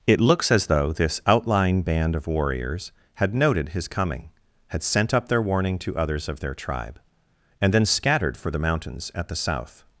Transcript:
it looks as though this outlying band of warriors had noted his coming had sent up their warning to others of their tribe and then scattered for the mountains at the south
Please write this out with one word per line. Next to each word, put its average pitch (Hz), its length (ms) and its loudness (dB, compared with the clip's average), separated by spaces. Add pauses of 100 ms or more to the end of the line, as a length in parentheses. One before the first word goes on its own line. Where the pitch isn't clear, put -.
it 110 120 6
looks 147 320 4
as 110 160 4
though 73 240 2
this 78 360 -2
outlying 98 560 4
band 82 320 0
of 76 120 -6
warriors 71 640 -4 (240)
had 98 200 0
noted 120 340 2
his 82 180 -6
coming 87 420 -6 (380)
had - 160 -6
sent - 300 0
up 123 140 0
their 120 140 2
warning 95 380 0
to 80 180 -6
others 76 300 -2
of 73 120 -6
their 69 140 -6
tribe 60 460 -8 (640)
and 98 120 4
then 110 120 6
scattered 104 500 -2
for - 160 -6
the 76 80 -4
mountains 80 540 -4
at 87 140 -6
the - 80 -8
south - 500 -6 (160)